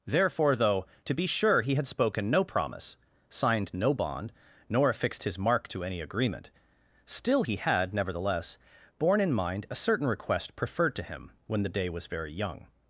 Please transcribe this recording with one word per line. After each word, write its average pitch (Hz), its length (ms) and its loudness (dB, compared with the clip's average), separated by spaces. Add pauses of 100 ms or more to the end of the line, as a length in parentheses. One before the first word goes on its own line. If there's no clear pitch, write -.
Therefore, 151 500 2
though, 104 300 4 (200)
to 139 100 -2
be 180 120 0
sure, 180 360 4
he 131 120 0
had 143 120 0
spoken 107 440 0
no 180 140 2
promise, - 520 -4 (320)
signed 113 460 0
no 110 180 2
bond, 82 400 -4 (360)
nor 127 220 4
affixed - 340 -2
his 90 140 -4
mark 113 300 2
to 90 160 -4
any 92 160 -4
agreement, 98 500 -2 (540)
still 262 380 0
he 117 160 0
had, 95 380 0
nevertheless, 92 640 -2 (400)
borne 190 220 2
in 185 120 2
mind 95 380 0
a - 60 -6
certain 220 320 0
request - 480 -2
preferred - 400 0
to 87 80 -4
him 67 280 -12 (160)
when 107 140 0
the 98 80 0
day 90 200 -2
was 82 180 -6
very 80 240 -6
young. 90 360 -6 (220)